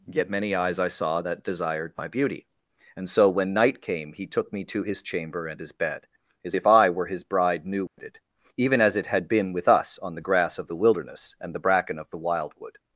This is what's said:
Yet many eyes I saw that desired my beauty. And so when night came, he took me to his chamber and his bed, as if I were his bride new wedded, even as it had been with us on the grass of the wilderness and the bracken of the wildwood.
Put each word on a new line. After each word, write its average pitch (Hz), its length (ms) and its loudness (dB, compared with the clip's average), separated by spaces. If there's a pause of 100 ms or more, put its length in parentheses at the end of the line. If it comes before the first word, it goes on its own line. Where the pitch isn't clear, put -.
Yet 90 220 -2
many 101 260 -2
eyes 90 240 0
I 90 80 0
saw 85 340 0
that 87 220 -4
desired 82 540 -4
my 80 100 -8
beauty. 110 400 -4 (480)
And 95 140 -8
so 104 200 6
when 95 240 0
night 117 280 2
came, 78 320 -6
he 98 140 -10
took - 240 -4
me 98 140 -8
to 101 180 -4
his 98 180 -4
chamber 82 460 -6
and 78 120 -10
his 80 120 -12
bed, 76 360 -4 (360)
as 90 120 -4
if 92 120 -2
I 107 240 8
were 87 180 -2
his 87 160 -6
bride 90 440 0
new 98 180 -2
wedded, - 360 -12 (380)
even 127 240 2
as 104 140 4
it 98 120 -2
had 92 200 -2
been 98 260 0
with 87 140 -2
us 104 320 4
on 90 160 -8
the 82 60 -12
grass 90 380 0
of 85 80 -10
the 82 100 -6
wilderness 85 640 0
and 87 120 -10
the 87 60 -8
bracken 92 400 0
of 76 120 -14
the 87 80 -12
wildwood. 80 580 -6 (180)